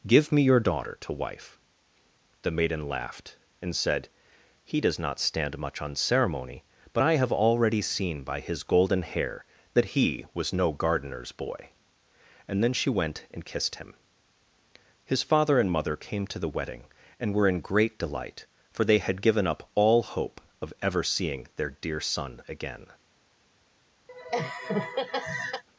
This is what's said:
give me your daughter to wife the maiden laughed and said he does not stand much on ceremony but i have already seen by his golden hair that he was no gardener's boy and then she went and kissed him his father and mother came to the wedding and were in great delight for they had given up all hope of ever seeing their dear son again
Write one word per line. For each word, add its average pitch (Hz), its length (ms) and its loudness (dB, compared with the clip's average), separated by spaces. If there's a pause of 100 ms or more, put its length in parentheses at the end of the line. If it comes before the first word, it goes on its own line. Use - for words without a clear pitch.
give 131 240 6
me 147 100 6
your 131 180 6
daughter 76 420 0
to - 100 -10
wife 62 480 -8 (800)
the 90 100 0
maiden 80 360 0
laughed 64 500 -8 (240)
and 87 140 -4
said 71 340 -2 (560)
he 151 160 -2
does 92 160 2
not 76 220 -4
stand 71 400 -4
much 71 200 -8
on 73 160 -6
ceremony 78 680 -2 (280)
but 117 120 2
i 151 160 4
have 127 160 2
already 113 480 4
seen 85 420 -4
by 69 160 -6
his 80 240 -6
golden 92 380 4
hair 71 420 -4 (300)
that 120 200 2
he 80 400 0
was 82 200 -4
no 90 180 2
gardener's 69 600 -2
boy - 380 -8 (760)
and 98 160 0
then 123 100 2
she - 160 0
went 85 440 0
and 85 120 -8
kissed - 300 -6
him - 180 -16 (1120)
his - 160 0
father 151 380 4
and 104 100 2
mother 80 280 0
came 101 300 -6
to - 120 -10
the 85 100 -2
wedding 67 360 -6 (340)
and 104 160 -2
were 101 140 6
in 90 100 2
great 104 400 2
delight 71 460 -6 (260)
for 113 140 0
they 107 140 6
had 98 220 -2
given 107 260 4
up - 280 -4
all 110 280 6
hope - 360 -6 (220)
of 80 200 -8
ever 90 220 0
seeing 71 540 -4
their 73 140 -4
dear 78 280 -6
son 64 480 -6
again - 420 -12 (3000)